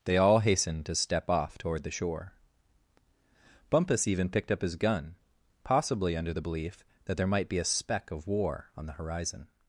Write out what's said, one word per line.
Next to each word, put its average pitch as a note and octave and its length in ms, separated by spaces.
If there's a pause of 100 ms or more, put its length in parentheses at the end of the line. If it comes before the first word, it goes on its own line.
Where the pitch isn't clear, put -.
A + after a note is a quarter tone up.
They F#2 120
all G2+ 220
hastened F2+ 480
to E2 80
step - 340
off D#2+ 300
toward D#2+ 260
the D#2+ 80
shore. E2+ 420 (1400)
Bumpus D#3 380
even F#2 220
picked G#2 220
up G2+ 100
his E2+ 140
gun, F2 400 (480)
possibly G#2 520
under E2 180
the E2 100
belief E2 440 (220)
that F#2 120
there F#2 100
might G2+ 220
be F#2 100
a E2+ 60
speck - 460
of D2+ 160
war G2+ 500
on D#2 100
the D#2 60
horizon. E2 540 (220)